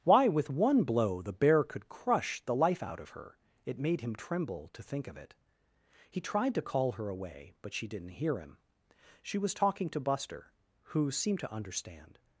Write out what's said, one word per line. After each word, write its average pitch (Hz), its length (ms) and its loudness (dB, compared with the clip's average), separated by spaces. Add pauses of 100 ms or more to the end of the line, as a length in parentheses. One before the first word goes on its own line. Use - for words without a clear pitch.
Why, 247 240 8
with 151 220 2
one 202 340 4
blow 113 380 2
the 95 120 -6
bear 151 300 6
could - 240 -8
crush - 580 -2
the 123 100 0
life 165 260 2
out - 180 -8
of - 120 -14
her! - 260 -16 (280)
It 127 120 -6
made 151 240 -2
him 117 140 -4
tremble 101 580 -6
to - 80 -14
think 139 260 -8
of 76 80 -12
it. 71 200 -16 (760)
He - 100 -6
tried 220 360 -2
to 156 60 0
call 131 320 0
her 107 140 -6
away, 90 540 -8
but 104 120 -10
she - 140 -6
didn't 95 220 -8
hear 127 300 -2
him. 73 180 -16 (640)
She - 160 -6
was 196 160 0
talking 196 360 0
to 151 100 -4
Buster, 135 520 -4 (300)
who 151 300 0
seemed 202 300 -2
to - 100 -6
understand. 90 680 -10 (240)